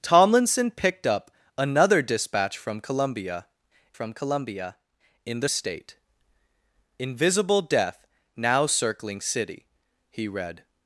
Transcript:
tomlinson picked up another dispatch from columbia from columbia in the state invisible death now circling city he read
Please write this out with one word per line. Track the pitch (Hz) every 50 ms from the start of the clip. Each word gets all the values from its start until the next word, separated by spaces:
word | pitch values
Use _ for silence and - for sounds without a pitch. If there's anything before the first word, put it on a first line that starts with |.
tomlinson | - - 170 170 190 202 226 247 247 233 - 254 240 233
picked | - - - 185 180 _ -
up | 127 104 101 - _ _ _ _ _ _
another | - 139 139 139 143 175 196 208 165
dispatch | 131 117 117 110 - - - 104 98 101 -
from | - - 113 107 107
columbia | - - 135 135 139 135 123 110 92 90 87 87 - _ _ _ _ _ _ _ _ _
from | _ - 117 110 110
columbia | - 143 139 143 143 135 113 101 95 92 90 - _ _ _ _ _ _ _ _ _ _
in | 113 117 120
the | 131
state | 143 - - - 101 87 - _ - - _ _ _ _ _ _ _ _ _ _ _ _ _ _ _ _ _ _ _ _ _
invisible | 127 131 127 117 151 180 185 202 208 180 202 202
death | 170 - 151 120 98 90 - _ _ _ _ _ _ _ _
now | 117 117 120 123 139 151
circling | 147 - - 123 113 107 - - 107 101 98
city | - - - 127 107 90 95 - _ _ _ _ _ _ _ _ _ _
he | _ - 110 104
read | 98 98 90 85 85 85 _ _ _ _ _